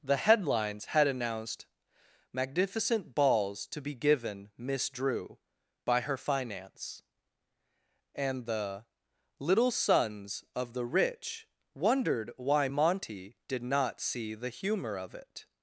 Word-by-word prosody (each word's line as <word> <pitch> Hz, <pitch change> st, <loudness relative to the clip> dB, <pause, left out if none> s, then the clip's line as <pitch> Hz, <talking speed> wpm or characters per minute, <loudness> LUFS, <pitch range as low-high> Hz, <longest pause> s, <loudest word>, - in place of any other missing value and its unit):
The 140 Hz, 0 st, +3 dB
headlines 120 Hz, -, +3 dB
had 150 Hz, -1 st, +5 dB
announced 115 Hz, -4 st, -3 dB, 0.7 s
"Magnificent 185 Hz, -, 0 dB
balls 100 Hz, -7 st, +3 dB
to 150 Hz, -, -7 dB
be 145 Hz, +1 st, -5 dB
given 120 Hz, -8 st, +1 dB
Miss 135 Hz, +2 st, -1 dB
Drew 135 Hz, -1 st, -3 dB, 0.5 s
by 125 Hz, 0 st, +4 dB
her 140 Hz, +1 st, -2 dB
Finance," 120 Hz, -10 st, -4 dB, 1.1 s
and 130 Hz, -3 st, -2 dB
the 105 Hz, -2 st, -3 dB, 0.5 s
"Little 190 Hz, -, +4 dB
Sons 105 Hz, -, +2 dB
of 125 Hz, -2 st, -4 dB
the 125 Hz, -1 st, -2 dB
Rich" 455 Hz, -, 0 dB, 0.3 s
wondered 120 Hz, -, +2 dB
why 140 Hz, +2 st, +2 dB
Monty 135 Hz, -, 0 dB
did 130 Hz, -2 st, -3 dB
not 130 Hz, 0 st, 0 dB
see 110 Hz, -3 st, -2 dB
the 125 Hz, +3 st, -5 dB
humor 125 Hz, -, -2 dB
of 95 Hz, -1 st, -8 dB
it. -, -, -13 dB
130 Hz, 120 wpm, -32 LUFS, 110-145 Hz, 1.1 s, had